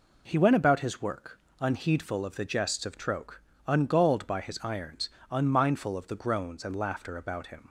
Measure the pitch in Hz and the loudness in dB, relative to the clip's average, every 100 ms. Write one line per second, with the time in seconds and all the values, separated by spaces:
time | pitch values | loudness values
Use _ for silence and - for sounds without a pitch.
0 | _ _ - 160 196 247 147 139 127 - | _ _ -2 4 6 6 6 4 0 -4
1 | 104 - - - _ _ 131 123 160 151 | -6 -6 -14 -20 _ _ -2 0 2 0
2 | - 101 98 - 101 113 98 - 104 - | 0 -4 -4 -6 -4 -2 -2 -4 -8 -6
3 | - 92 - - _ _ - 147 139 160 | -4 -4 -6 -20 _ _ 0 2 4 4
4 | 170 120 - 95 - - 113 107 82 - | 4 2 -2 -6 -6 -8 -6 -6 -8 -8
5 | - _ - 131 139 135 139 139 107 95 | -10 _ -6 0 2 4 2 0 -2 -6
6 | - 101 120 110 87 82 101 95 104 92 | -6 -6 -2 -2 -2 -8 -8 -4 -4 -6
7 | - 85 85 87 - 82 - | -10 -10 -8 -8 -10 -18 -18